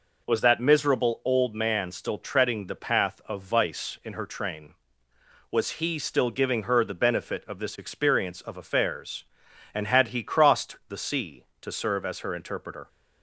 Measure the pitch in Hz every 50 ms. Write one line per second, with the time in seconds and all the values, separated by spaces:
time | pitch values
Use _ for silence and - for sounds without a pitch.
0 | _ _ _ _ _ - 120 107 120 120 120 92 120 139 151 147 147 147 135 120
1 | 127 120 117 - _ 135 127 127 127 117 107 110 110 113 110 104 95 90 87 -
2 | - 120 107 101 - - - 139 127 123 117 107 98 90 95 _ - - 120 110
3 | 101 95 - - _ - 107 98 95 95 113 117 107 82 - - - - - -
4 | _ 113 101 107 104 - - - 107 95 82 78 76 - - _ _ _ _ _
5 | _ _ _ _ _ _ _ _ _ _ - 113 110 - - - 160 170 165 151
6 | - - - 143 127 123 107 131 135 127 127 113 98 107 123 120 113 98 95 85
7 | 123 120 117 107 - - 101 90 - - 101 92 107 101 - - 90 - - _
8 | 147 147 135 120 98 90 87 - - 117 98 92 - - - 135 110 90 73 73
9 | 69 - - - - _ _ _ _ _ - - - - _ 104 104 101 120 131
10 | 131 110 120 123 104 - - 160 151 147 123 - - - - - _ _ - -
11 | - - 147 139 120 82 - - _ _ _ _ - 87 - - - 110 101 98
12 | 92 92 90 - - 101 90 85 80 - 101 90 _ 85 - 76 69 _ _ _
13 | _ _ _ _